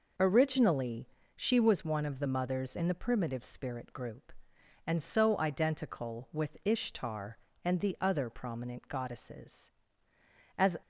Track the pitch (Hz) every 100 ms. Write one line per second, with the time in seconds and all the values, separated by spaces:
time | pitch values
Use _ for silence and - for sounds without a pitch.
0 | _ - 190 208 277 262 226 139 127 117
1 | 131 _ _ - - 247 226 208 160 151
2 | 147 135 139 131 131 131 131 - 170 175
3 | - 240 160 127 - - 127 120 117 -
4 | 123 107 - - - _ - - - 165
5 | - 220 220 214 156 143 160 156 151 -
6 | 117 117 - 151 151 - 202 226 - -
7 | 120 107 101 - _ _ 175 180 202 -
8 | 190 156 120 - 123 117 123 123 _ 135
9 | 123 120 - - - - - _ _ _
10 | _ _ _ _ _ - 190 170